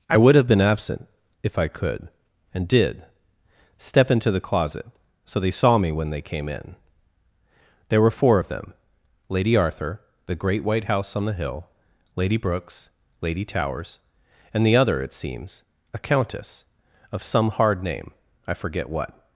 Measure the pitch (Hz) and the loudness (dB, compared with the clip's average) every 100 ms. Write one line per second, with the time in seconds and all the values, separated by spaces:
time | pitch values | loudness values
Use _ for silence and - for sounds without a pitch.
0 | - 110 123 147 123 101 101 107 - - | 4 6 8 8 6 4 4 2 -4 -8
1 | 85 _ _ _ 107 - 80 - 87 53 | -10 _ _ _ -6 -2 -4 -2 -4 -4
2 | 85 _ _ _ _ 92 87 127 78 - | -12 _ _ _ _ -8 0 2 2 -2
3 | - _ _ _ _ _ _ _ - 139 | -20 _ _ _ _ _ _ _ 0 2
4 | 131 117 113 95 - 92 78 - - _ | 4 2 2 -2 -2 -2 -2 -6 -14 _
5 | _ _ - - 92 - 131 117 87 78 | _ _ -8 -4 -2 2 4 4 2 -2
6 | 78 73 - 78 73 71 - 85 _ _ | -4 -6 -8 -8 -8 -10 -12 -20 _ _
7 | _ _ _ _ _ _ _ _ _ 110 | _ _ _ _ _ _ _ _ _ 4
8 | 113 - 135 101 82 55 - - _ _ | 4 4 4 4 0 -8 -10 -20 _ _
9 | _ _ _ 92 98 117 82 - 76 104 | _ _ _ -2 2 2 2 -2 -8 -8
10 | _ _ - 85 98 104 104 110 107 101 | _ _ -10 -4 -2 -2 -2 -4 -2 -4
11 | 98 104 104 95 73 67 - _ _ _ | -4 -6 -4 -4 -6 -8 -14 _ _ _
12 | _ - 95 110 92 87 - - - _ | _ -4 0 0 -2 -4 -6 -20 -20 _
13 | _ _ 82 82 104 92 71 67 87 - | _ _ -6 -4 -4 -4 -4 -6 -12 -20
14 | _ _ _ _ _ 110 110 117 123 71 | _ _ _ _ _ 0 4 4 4 0
15 | 67 - 71 58 95 - _ _ _ - | -4 -8 -10 -10 -14 -18 _ _ _ -14
16 | - 139 123 - - - _ _ _ _ | 0 0 0 -8 -14 -18 _ _ _ _
17 | _ 92 - 117 110 - 110 95 92 58 | _ -10 -2 0 0 2 2 2 -4 -6
18 | 50 _ _ _ - 87 85 82 64 78 | -10 _ _ _ -8 -6 -4 -6 -4 -6
19 | - _ _ | -6 _ _